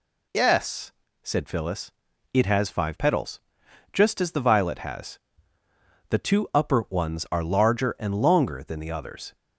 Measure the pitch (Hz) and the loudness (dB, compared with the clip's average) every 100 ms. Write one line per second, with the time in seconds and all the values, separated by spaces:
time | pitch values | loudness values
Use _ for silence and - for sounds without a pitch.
0 | _ _ _ 208 247 143 - - - _ | _ _ _ 0 4 4 0 -12 -14 _
1 | _ _ - 90 73 85 80 101 - _ | _ _ -4 -4 -2 -4 -4 -6 -10 _
2 | _ _ _ 127 95 101 104 - 80 78 | _ _ _ 0 4 2 2 -2 -4 -2
3 | 147 98 53 - _ _ _ - _ - | 0 0 -4 -14 _ _ _ -20 _ 0
4 | 214 - 175 147 123 107 90 71 76 50 | 0 2 -4 0 2 4 2 -4 -8 -10
5 | - - _ _ _ _ _ _ _ _ | -14 -20 _ _ _ _ _ _ _ _
6 | _ 107 - 202 - 147 156 127 - 90 | _ -4 2 0 2 0 2 0 0 -4
7 | 82 80 - 85 82 98 110 117 127 - | -2 -4 -4 -4 0 4 4 4 -2 -4
8 | 104 101 135 180 110 67 - 80 78 80 | -4 0 2 4 2 -4 -8 -8 -6 -6
9 | - - - _ _ | -8 -14 -18 _ _